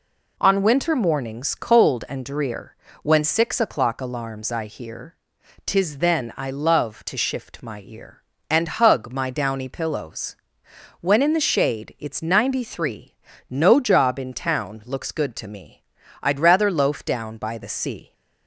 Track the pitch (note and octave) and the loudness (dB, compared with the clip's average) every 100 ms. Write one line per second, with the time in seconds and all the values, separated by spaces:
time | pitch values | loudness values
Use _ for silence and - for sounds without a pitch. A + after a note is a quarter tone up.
0 | _ _ _ _ F#3+ G3 G3 C4 - D4 | _ _ _ _ 2 4 4 2 2 0
1 | F#3 D3+ A#2 A2+ C#3 - - A#3 F3+ B2 | 2 0 -2 -6 -8 -8 4 6 6 2
2 | - C3+ B2+ C#3+ C#3 - - _ - - | -6 -8 -6 -4 -4 -4 -10 _ -20 -10
3 | D3 D#3 D3+ - A3+ - A3 - B2 - | 2 2 2 0 0 0 -2 0 0 0
4 | B2+ B2 A2+ G#2+ A2 A#2 G#2+ - A#2 G#2+ | -6 -6 -8 -8 -6 -6 -6 -10 -12 -10
5 | D3+ _ _ _ _ - - G3 F3 C#3 | -16 _ _ _ _ -14 -2 0 0 0
6 | E3+ D#3+ A#2 - C3+ C#3 D#3 E3 A#2 G#2+ | 0 0 -2 -6 -8 -2 2 2 2 -6
7 | - A#2 - B2 - - A#2+ G#2+ G2+ A2+ | -10 -6 -4 -6 -10 -14 -12 -12 -12 -16
8 | - - _ _ _ D#3+ E3 - A3+ C3+ | -16 -20 _ _ _ 0 0 4 6 6
9 | G#2 C3 C3 C3 C#3 C3+ C3 - E3 B2 | 0 -4 -4 -2 -2 -2 -6 -4 -4 -4
10 | D#2+ - - - _ _ _ - - _ | -6 -12 -12 -14 _ _ _ -20 -20 _
11 | F3 G#3+ D4 D#4+ - - D3 A2 - - | 2 4 4 2 0 2 0 0 -8 -10
12 | D3 - D#3+ F#3+ C4 C4 A#3+ - D#3 G#2 | -10 -6 0 2 2 -2 -6 -4 -4 -4
13 | - _ _ - _ C3 E3+ C#4 B3 E3+ | -16 _ _ -20 _ 2 6 6 6 4
14 | B2+ C3 B2+ B2+ F3 D3 F#2+ G#2+ G#2+ C3 | 4 0 -8 -6 -4 -2 -4 -10 -6 -6
15 | - - C#3 - G#2 G#2 D#2 _ _ _ | -6 -4 -4 -4 -12 -12 -16 _ _ _
16 | _ - C#3 C#3 E3 F#3 G#3 E3 C#3 D3 | _ -6 -4 4 4 6 4 2 0 0
17 | - B2 A2 A2 A2 A#2 G#2 - D3 G2 | -4 -4 -4 -6 -6 -6 -8 -8 -8 -8
18 | - _ _ _ | -14 _ _ _